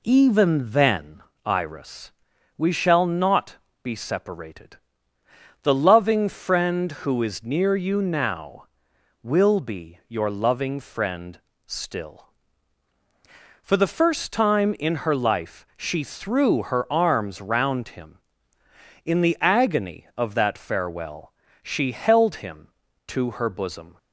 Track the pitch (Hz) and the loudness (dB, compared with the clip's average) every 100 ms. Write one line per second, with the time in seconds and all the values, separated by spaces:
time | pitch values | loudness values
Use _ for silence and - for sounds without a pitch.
0 | - 262 269 208 185 156 117 127 139 92 | 4 6 6 6 4 4 2 2 4 2
1 | 73 78 - _ - 92 80 76 - - | -6 -20 -20 _ -2 -2 -2 -10 -16 -20
2 | - _ _ _ _ - 160 170 180 175 | -20 _ _ _ _ -2 -2 0 4 4
3 | 180 175 185 196 - - _ _ 123 110 | 4 0 2 0 -2 -20 _ _ -8 -8
4 | - 95 - 85 80 - 78 - _ _ | -6 -6 -6 -12 -12 -16 -20 -20 _ _
5 | _ _ _ - - _ 147 135 160 226 | _ _ _ -20 -20 _ 0 4 6 6
6 | 202 214 208 - - 180 180 175 180 147 | 6 0 0 -4 0 0 2 -2 -4 -6
7 | 147 123 113 95 113 151 196 196 185 202 | -4 0 -2 -4 -4 -2 0 -2 -2 -2
8 | 196 156 120 85 73 - - _ _ _ | -2 -2 -2 -4 -10 -18 -20 _ _ _
9 | _ _ 117 156 202 202 123 98 82 85 | _ _ -2 2 4 2 -4 -10 -10 -20
10 | _ 113 107 101 113 127 135 139 - - | _ -2 -2 0 0 0 -2 -6 -8 -4
11 | 101 90 87 87 _ _ _ - - 92 | -4 -4 -12 -16 _ _ _ -12 -8 -10
12 | 78 - _ _ _ _ _ _ _ _ | -10 -16 _ _ _ _ _ _ _ _
13 | _ _ _ - - _ - 190 190 - | _ _ _ -20 -20 _ -2 0 0 2
14 | 330 311 - - 208 208 202 - 156 160 | 0 2 -6 0 2 2 0 -2 -4 -2
15 | 160 143 120 98 82 - _ _ - 175 | -2 0 2 0 -4 -16 _ _ -6 -6
16 | 139 - 190 254 269 135 98 123 - 156 | -6 -12 -4 0 2 2 0 -2 0 0
17 | 175 127 104 92 101 117 135 131 113 - | 2 2 -2 -8 -2 0 0 -2 -6 -14
18 | 80 78 _ _ _ _ _ _ - - | -18 -20 _ _ _ _ _ _ -20 -12
19 | - 170 170 165 170 208 254 147 92 82 | -2 2 2 2 2 4 2 0 -4 -12
20 | _ - 117 107 104 - - 104 90 85 | _ -6 -2 0 0 -2 -4 -4 -2 -6
21 | 80 76 - _ _ _ - - 131 120 | -10 -12 -18 _ _ _ -10 -4 -4 -2
22 | - 226 226 - 95 78 - _ _ _ | 4 4 4 -2 -12 -12 -20 _ _ _
23 | - 135 123 104 117 95 95 87 82 85 | -8 -4 -4 -2 -4 -2 -6 -6 -16 -20
24 | _ | _